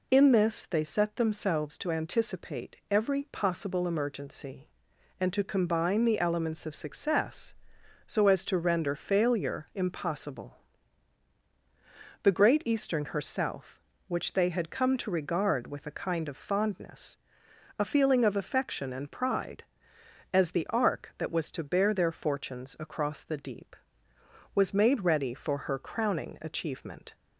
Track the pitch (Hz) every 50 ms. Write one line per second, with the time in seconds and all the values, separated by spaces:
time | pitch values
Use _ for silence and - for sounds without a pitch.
0 | _ _ 254 269 285 277 254 214 208 226 - - - _ - 156 156 - - 208
1 | 208 208 _ - 233 220 208 - - 202 165 151 151 151 - - - 180 165 160
2 | 160 - - 233 226 - - - - - 151 123 - - - _ _ _ 202 214
3 | 226 285 277 277 277 _ - - - 190 185 - - 190 180 180 180 175 170 156
4 | 143 143 - - 143 139 - - - 135 135 131 135 _ _ _ _ _ _ _
5 | _ _ _ _ 185 185 180 202 196 - - 190 180 165 175 165 165 175 196 220
6 | 233 233 220 - 175 170 170 170 165 160 160 - - 156 - - - 143 - -
7 | - 294 311 233 110 110 - - - - - - - - - - - - - -
8 | _ - - 214 208 202 190 185 - - 196 175 165 175 170 165 156 143 143 -
9 | - - 196 202 220 240 247 208 151 120 87 85 - _ _ 196 185 180 180 -
10 | - 175 147 - - 147 135 135 104 120 - _ _ _ _ _ _ _ _ _
11 | _ _ _ _ _ _ _ _ _ _ _ _ _ _ _ _ _ - - -
12 | - - - _ - 202 180 - 196 220 285 302 - 226 226 214 - - 175 151
13 | 147 - - 151 - - - 196 165 117 - 147 - - - _ _ _ _ _
14 | _ _ 175 170 - - _ 196 180 180 160 180 165 - - - 262 262 262 247
15 | - 214 175 165 147 147 165 180 208 202 151 127 120 143 143 143 - 151 - -
16 | - 190 175 170 160 151 131 - - - 202 202 214 214 190 - - - - -
17 | - - - _ _ _ _ _ _ _ - - - - - - 202 - - 285
18 | 277 269 269 247 240 214 196 202 190 - - 262 262 - - - 139 131 127 131
19 | 143 - - - 254 262 240 127 - - 73 - - _ _ _ _ _ _ -
20 | - - - - - _ - 190 185 165 - 175 156 - - 240 262 180 110 -
21 | - - _ - 170 - 175 165 156 - - - 151 139 - 185 196 208 208 190
22 | 175 165 165 - - 156 143 139 - - 127 123 127 - - - 156 _ - -
23 | 151 147 151 - - _ 156 139 - 143 117 - - _ - - _ _ _ _
24 | _ _ _ _ _ _ - - - _ _ 196 196 185 - 196 208 240 277 226
25 | 180 180 160 147 143 123 120 - - - 143 139 - - 139 135 - - - -
26 | 220 214 190 147 113 - - - - 160 - - - 156 131 - - 98 - -
27 | - - - _ _ _ _